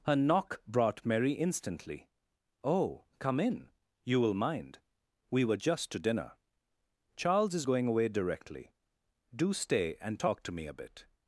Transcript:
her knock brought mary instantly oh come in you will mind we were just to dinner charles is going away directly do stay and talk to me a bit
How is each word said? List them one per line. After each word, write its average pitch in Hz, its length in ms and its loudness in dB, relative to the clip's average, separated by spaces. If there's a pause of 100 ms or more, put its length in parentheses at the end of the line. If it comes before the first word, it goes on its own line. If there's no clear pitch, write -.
her 147 100 4
knock 147 520 2
brought 110 380 2
mary 117 280 2
instantly 90 720 -6 (560)
oh 139 420 0 (140)
come 131 200 0
in 196 300 -2 (340)
you 127 160 2
will 113 140 4
mind 101 460 -4 (500)
we 127 160 2
were 110 120 2
just 156 360 -2
to - 80 -4
dinner 113 340 -2 (840)
charles 190 360 2
is 160 120 -2
going 127 260 2
away 113 200 2
directly 87 640 -4 (640)
do 175 200 0
stay 87 480 0
and 104 180 -6
talk - 260 0
to 98 80 -8
me 82 140 -8
a 71 80 -12
bit - 320 -18 (220)